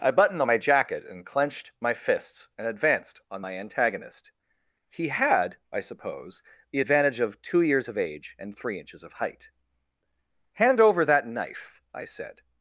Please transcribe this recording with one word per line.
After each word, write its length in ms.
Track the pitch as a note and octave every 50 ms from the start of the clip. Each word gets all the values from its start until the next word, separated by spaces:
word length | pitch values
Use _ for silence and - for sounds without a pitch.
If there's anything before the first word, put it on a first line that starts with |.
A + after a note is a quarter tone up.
I 100 | - C3
buttoned 300 | B2 F3+ G3+ G#3 G3 D#3+
on 60 | C3+
my 100 | A#2+ A#2
jacket 480 | A2 - - C#3 C#3 B2+ - E2+ D2+ -
and 200 | - F#2 F2+ F2+
clenched 460 | - - C#3 C#3+ D3 C#3 - - - _ _
my 140 | A#2 A#2+ A#2
fists 560 | - - - G#2+ - - - - - - _ _
and 100 | - A2
advanced 540 | A#2 A2 G#2 - D#3 C3+ F#2+ - - - - _ _
on 120 | G2 G2
my 180 | F#2+ F#2+ F#2+ F#2
antagonist 760 | G2+ G#2 - - B2 A#2 G2 E2+ - A#1+ - - - - _ _ _ _ _ _ _ _ _ _ _ _
he 180 | _ - E3 C#3+
had, 500 | B2+ - C4 D4 B3 F#2+ F2+ F#2 - _ _ _
I 80 | - G#2
suppose, 640 | F#2+ - G#2 - - F#2+ D2 C2+ B1+ F2+ - - _ - - _ _ _
the 80 | - C#3
advantage 420 | C3 - C#3+ D3 C#3+ C#3+ B2 A#2
of 200 | A#2+ G#2+ G2+ _
two 200 | - - - F3
years 280 | E3+ D#3 C#3+ C3+ A#2+ -
of 80 | G#2
age 380 | G#2 F#2 D#2+ D2+ D2+ - - - -
and 180 | G2 G#2 G#2
three 220 | - - B2 G2+ F2
inches 240 | D2 - - D#2
of 120 | E2 D#2+ -
height. 360 | - A#2+ - - _ - - _ _ _ _ _ _ _ _ _ _ _ _ _ _ _ _ _ _ _ _
"Hand 260 | _ - G#3+ B3 B3+ A3+
over 240 | A3+ G#3+ F#3+ F3 D#3+
that 220 | C#3 D3 C#3+ -
knife," 560 | A#2 A#2 A#2 F2+ - - - - - - _ _ _
I 120 | - - -
said. 360 | - - - - - - _ _ _ _ _